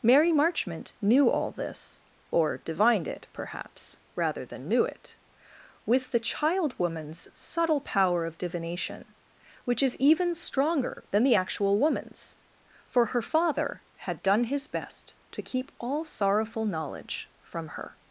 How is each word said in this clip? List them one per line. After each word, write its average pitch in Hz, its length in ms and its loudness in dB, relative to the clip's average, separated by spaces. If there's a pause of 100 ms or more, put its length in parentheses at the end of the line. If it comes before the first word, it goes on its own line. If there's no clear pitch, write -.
Mary 294 300 6
Marchmont 294 640 0
knew 247 300 6
all 113 220 0
this, - 480 -4 (320)
or 156 260 2
divined 180 500 2
it, - 260 -8
perhaps, - 640 -8 (180)
rather 156 300 -2
than 123 220 -10
knew 220 160 2
it, - 340 -6 (680)
with 254 260 2
the 233 80 0
child 320 600 0
woman's 165 560 -2
subtle 330 460 0
power 175 440 2
of 165 140 -8
divination, 170 760 -6 (500)
which 247 200 0
is 262 140 2
even 320 360 4
stronger - 760 -2
than 214 120 4
the 254 120 6
actual 196 460 2
woman's; - 580 -2 (500)
for 233 200 2
her 226 160 -2
father 311 600 0 (180)
had - 200 -6
done 214 240 2
his 269 220 -2
best - 480 -8 (160)
to - 100 -6
keep - 300 -6 (100)
all 285 240 -2
sorrowful 220 640 0
knowledge 151 720 -6
from 160 280 -8
her. - 280 -10 (140)